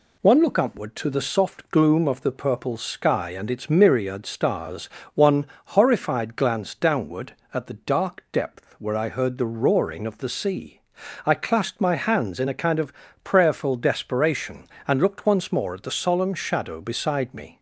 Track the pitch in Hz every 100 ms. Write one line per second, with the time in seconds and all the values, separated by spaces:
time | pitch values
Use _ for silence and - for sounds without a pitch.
0 | _ _ 190 277 330 - 127 - 107 -
1 | 151 135 - - 185 - - 160 156 156
2 | 156 127 135 - 139 123 131 113 - -
3 | 156 113 87 92 107 127 - 160 202 127
4 | 98 98 - - 147 95 80 90 - -
5 | - - 147 143 143 - - 190 247 240
6 | - 127 113 - 131 113 101 - 165 143
7 | 78 87 127 - _ 127 - 107 - 139
8 | 185 - _ 139 - - _ _ 107 107
9 | 110 - 127 123 117 113 131 202 92 80
10 | 107 - 131 - 202 185 78 _ _ -
11 | - - - 156 - 226 - _ 180 170
12 | - 220 107 90 131 - 170 156 147 -
13 | - _ - 185 165 139 143 123 139 -
14 | - 127 156 147 - - - - - 135
15 | 190 - - 196 - 160 95 92 - -
16 | 180 180 185 175 - 160 104 82 101 117
17 | - 143 131 - 73 _